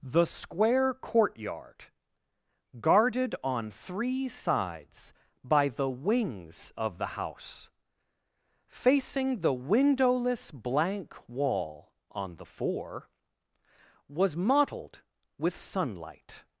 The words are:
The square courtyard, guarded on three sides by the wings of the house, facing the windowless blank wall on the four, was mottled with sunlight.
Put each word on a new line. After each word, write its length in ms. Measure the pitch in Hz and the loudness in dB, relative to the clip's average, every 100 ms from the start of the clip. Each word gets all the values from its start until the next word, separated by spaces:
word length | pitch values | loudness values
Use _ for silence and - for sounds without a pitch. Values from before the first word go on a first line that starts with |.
The 220 | 131 151 | 2 4
square 680 | 165 - - 165 220 254 262 | 4 -2 -8 2 4 4 0
courtyard, 880 | 254 - 233 214 - 104 82 62 - - _ _ _ _ _ _ _ _ 120 | -2 2 4 4 0 -6 -6 -10 -20 -20 _ _ _ _ _ _ _ _ -2
guarded 560 | 160 190 240 226 254 - | 6 6 6 2 -2 -2
on 260 | 135 123 110 | -2 -2 -4
three 580 | - - 185 247 262 262 | -10 -8 -4 -2 -2 -4
sides 880 | - - 131 92 82 73 - - _ _ _ | -2 0 2 0 -6 -14 -20 -20 _ _ _
by 260 | 123 151 143 | 2 4 4
the 220 | 120 135 | 0 -2
wings 840 | 127 156 247 202 101 82 - - | 0 0 0 0 -4 -10 -16 -16
of 220 | - 110 85 | -4 -4 -2
the 160 | 95 | -6
house, 560 | - 87 78 - - - _ _ _ _ _ _ _ _ _ | -2 -6 -6 -14 -16 -18 _ _ _ _ _ _ _ _ _
facing 760 | _ - 254 285 - 277 262 233 | _ 0 2 4 0 -4 -2 0
the 120 | 156 | 0
windowless 960 | 127 127 226 277 269 254 254 247 247 - | 0 0 4 4 4 2 2 -2 -4 -8
blank 800 | 131 123 135 175 202 165 - - | -8 -2 0 0 -2 -10 -16 -10
wall 640 | 123 139 101 80 76 - _ _ | -4 -2 0 -4 -10 -20 _ _
on 280 | 104 92 85 | -4 -4 -6
the 80 | |
four, 640 | 87 - 147 156 85 107 - _ _ _ _ _ _ _ - _ _ | -16 -4 -4 -4 -6 -10 -12 _ _ _ _ _ _ _ -20 _ _
was 260 | 143 185 | 0 0
mottled 680 | 151 196 285 285 104 76 - _ _ _ - | 2 2 4 2 -2 -10 -18 _ _ _ -2
with 180 | 160 | -2
sunlight. 880 | - - 196 143 92 80 71 - - _ _ | -2 -6 -2 -2 -4 -10 -14 -20 -20 _ _